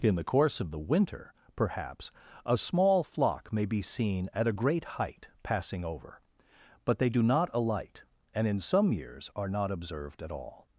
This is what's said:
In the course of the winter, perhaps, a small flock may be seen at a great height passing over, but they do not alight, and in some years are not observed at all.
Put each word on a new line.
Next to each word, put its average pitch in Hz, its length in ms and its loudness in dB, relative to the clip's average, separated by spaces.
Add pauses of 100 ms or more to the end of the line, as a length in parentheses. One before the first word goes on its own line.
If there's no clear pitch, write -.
In 104 140 4
the 82 80 -2
course 143 360 2
of 87 120 -4
the 78 80 -6
winter, 143 520 0 (240)
perhaps, 80 540 -4 (340)
a 120 140 2
small 185 460 4
flock 113 500 -2
may 107 120 2
be 104 180 0
seen 95 500 -2
at 113 140 0
a 113 60 0
great 135 320 0 (120)
height - 320 -6 (160)
passing 92 400 -4
over, - 380 -10 (640)
but 120 140 2
they 127 100 4
do 117 120 4
not 139 320 4
alight, 113 500 -2 (300)
and 110 140 0
in 101 120 0
some 190 340 2
years 67 420 -8
are 101 140 -4
not 101 220 0
observed 80 500 -8
at 78 100 -8
all. 65 360 -12 (100)